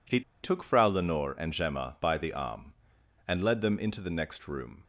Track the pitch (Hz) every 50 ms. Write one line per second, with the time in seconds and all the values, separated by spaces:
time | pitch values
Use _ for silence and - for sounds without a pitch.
0 | _ - 123 123 127 _ _ _ - - 185 180 - - - 120 113 104 95 92
1 | 87 85 82 76 71 69 67 - 80 82 78 - 87 78 71 67 65 62 62 _
2 | - 82 80 78 87 80 - 71 69 60 53 50 - 67 - _ _ _ _ _
3 | _ _ _ _ _ - 90 90 95 110 117 110 107 107 104 - 104 107 - -
4 | 95 90 85 82 78 - - - - - 71 67 62 58 64 85 -